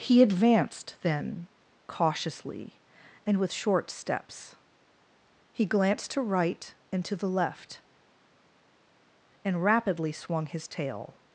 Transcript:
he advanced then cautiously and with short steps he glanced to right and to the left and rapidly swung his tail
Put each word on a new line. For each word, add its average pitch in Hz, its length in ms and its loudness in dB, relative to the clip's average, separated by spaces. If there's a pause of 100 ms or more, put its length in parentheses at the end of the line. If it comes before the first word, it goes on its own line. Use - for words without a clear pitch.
he 247 220 8
advanced 202 800 2
then 151 440 -4 (380)
cautiously - 920 -4 (440)
and 202 140 2
with 190 160 0
short - 380 0
steps - 680 -8 (960)
he 220 140 0
glanced 196 460 2
to 277 100 -2
right 185 520 -2 (160)
and 185 140 -2
to 185 140 -4
the 196 100 -4
left - 540 -4 (1600)
and 175 180 0
rapidly 180 500 2
swung 160 340 -4
his 160 200 -8
tail 123 520 -8 (160)